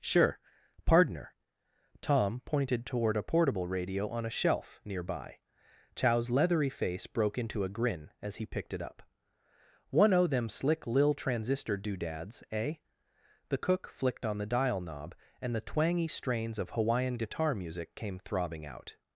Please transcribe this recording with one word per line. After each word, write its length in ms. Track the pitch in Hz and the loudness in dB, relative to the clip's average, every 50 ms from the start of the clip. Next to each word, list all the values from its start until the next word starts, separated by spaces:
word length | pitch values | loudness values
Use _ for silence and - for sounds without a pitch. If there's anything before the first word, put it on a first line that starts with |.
| - | -6
"Sure, 360 | - - 180 147 82 - _ _ _ _ _ _ _ _ - _ | 2 4 6 6 6 2 _ _ _ _ _ _ _ _ 0 _
pardner." 520 | - 160 175 180 131 90 73 58 - _ _ _ _ _ _ _ _ _ _ _ _ _ - | 6 8 8 8 6 0 -8 -10 -12 _ _ _ _ _ _ _ _ _ _ _ _ _ -10
Tom 400 | - - 147 131 104 98 113 123 _ | 0 2 4 4 4 2 0 -4 _
pointed 440 | - - 143 139 127 131 117 120 | -2 0 0 2 2 0 -2 -2
toward 280 | - - 120 117 110 107 | -2 -2 2 2 2 2
a 60 | 107 | 0
portable 460 | 101 - - 165 170 147 110 95 90 | 0 2 2 4 4 4 2 0 -2
radio 420 | 87 92 92 90 95 95 98 101 107 | 0 0 -2 -2 0 0 -2 -2 -2
on 160 | 117 117 113 | -4 -4 -4
a 80 | 113 - | -4 -4
shelf 480 | - - 131 123 - - - - - _ | 0 0 0 0 0 -4 -12 -20 -16 _
nearby. 540 | 104 98 92 87 90 87 76 - - - _ _ _ _ _ _ _ - _ _ _ _ | -6 -6 -4 -4 -4 -4 -6 -6 -10 -14 _ _ _ _ _ _ _ -20 _ _ _ _
Chow's 360 | - - 120 117 120 117 117 | 0 2 4 4 2 2 2
leathery 400 | 120 139 160 175 175 160 147 135 | 2 2 2 2 2 0 0 -2
face 340 | - - 107 92 90 92 - | -2 -2 -2 -2 -2 -4 -8
broke 320 | - _ 120 107 104 - | -6 _ 0 0 0 0
into 260 | 127 117 110 - 107 95 | -2 -6 -2 -2 -2 -2
a 60 | 95 | -2
grin 400 | 101 110 117 120 92 80 76 - _ _ | -2 0 0 0 0 -2 -8 -14 _ _
as 180 | - 104 - | -8 -8 -6
he 80 | - 110 | -6 -8
picked 260 | - - 107 - _ - | -4 -4 -6 -4 _ -6
it 80 | 85 | -6
up. 260 | 85 - - - - _ _ _ _ _ _ _ _ _ _ _ _ _ _ _ _ _ | -6 -8 -10 -16 -20 _ _ _ _ _ _ _ _ _ _ _ _ _ _ _ _ _
"One 200 | - 151 202 214 | 4 4 6 6
o' 140 | 190 180 180 | 6 4 4
them 240 | 160 139 123 117 110 | 4 2 0 0 -2
slick 380 | - - - 135 160 - - | -4 0 2 2 2 2 0
lil 260 | 120 117 135 143 147 147 | 0 2 4 4 4 2
transistor 640 | - - 143 123 113 107 113 135 135 - - 104 | 0 -2 -2 -2 0 0 -2 -2 -2 0 -2 -2
doodads, 640 | 98 98 107 98 90 90 82 80 80 82 101 113 - - _ | -2 -2 -4 -4 -2 -4 -4 -4 -6 -8 -10 -10 -14 -12 _
eh?" 260 | 110 107 113 139 160 _ _ _ _ _ _ _ _ _ _ _ _ _ _ _ | -4 -2 -2 -4 -6 _ _ _ _ _ _ _ _ _ _ _ _ _ _ _
The 100 | 139 - | -4 -2
cook 280 | - - 185 180 - | 2 0 0 0 -2
flicked 380 | - - - 131 127 123 - - | -14 -8 -2 -2 -2 -2 -2 -4
on 140 | 110 104 101 | -4 -2 -2
the 100 | 104 104 | -2 -2
dial 320 | 120 123 135 131 107 92 | 0 0 2 0 0 -2
knob 320 | 90 85 76 71 73 92 - _ - _ _ _ | -4 -6 -8 -8 -10 -12 -12 _ -20 _ _ _
and 160 | - 123 120 | -6 -4 -4
the 60 | 110 | -4
twangy 460 | - - - 156 156 170 175 175 165 | -4 -2 0 0 2 2 2 0 -2
strains 500 | 160 - - - 127 120 113 113 113 110 | -2 -4 -4 -2 -2 -2 -2 -2 -4 -4
of 140 | 107 92 - | -4 -6 -4
Hawaiian 460 | - 120 107 113 117 123 127 127 123 | -2 0 0 2 2 0 0 -2 -2
guitar 360 | 113 117 - - - 160 156 127 | -4 -4 -6 -2 -2 0 0 0
music 400 | 101 90 82 82 87 82 _ _ | -2 -4 -4 -4 -6 -8 _ _
came 240 | - 113 104 92 | -8 -8 -6 -6
throbbing 480 | 92 _ - 107 92 90 80 80 78 78 | -8 _ -2 -2 -2 0 -2 -4 -8 -8
out. 300 | 73 62 52 - - - _ _ _ _ | -10 -10 -12 -14 -16 -18 _ _ _ _